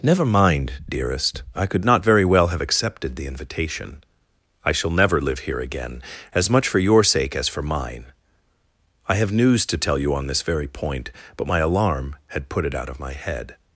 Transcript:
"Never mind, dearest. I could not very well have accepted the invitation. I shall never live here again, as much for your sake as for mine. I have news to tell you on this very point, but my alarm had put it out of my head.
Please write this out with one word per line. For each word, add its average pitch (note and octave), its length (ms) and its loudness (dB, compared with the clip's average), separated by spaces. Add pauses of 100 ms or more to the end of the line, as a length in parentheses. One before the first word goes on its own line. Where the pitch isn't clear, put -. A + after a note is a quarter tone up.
"Never E3+ 220 4
mind, F2 480 4 (160)
dearest. C2 540 -4 (100)
I G2 140 -2
could F#2+ 180 -2
not A#2+ 180 4
very G#2+ 220 6
well F2+ 220 6
have E2+ 140 -4
accepted C#2 560 -4
the C#2+ 100 -8
invitation. C#2 760 -8 (640)
I D#2 60 0
shall - 180 -2
never F2 320 2
live C#2 200 -2
here B1+ 180 -6
again, B1 420 -8 (320)
as F#2+ 160 0
much B2+ 180 4
for - 120 2
your G#2 240 6
sake C#2 320 0
as C2+ 120 -4
for - 140 -6
mine. C2 440 -6 (1000)
I F#2+ 80 2
have G#2 160 0
news A#2 360 4
to - 100 -2
tell C#2+ 220 0
you C#2+ 140 0
on C#2 120 -2
this C#2 160 -4
very D2+ 260 -2
point, C2+ 440 -6 (260)
but - 100 -4
my F2 120 0
alarm D#2+ 560 0 (120)
had - 220 -8
put E2+ 160 -2
it C2+ 80 -2
out B1 160 -6
of B1 100 -12
my C2+ 140 -8
head. C2+ 440 -8 (180)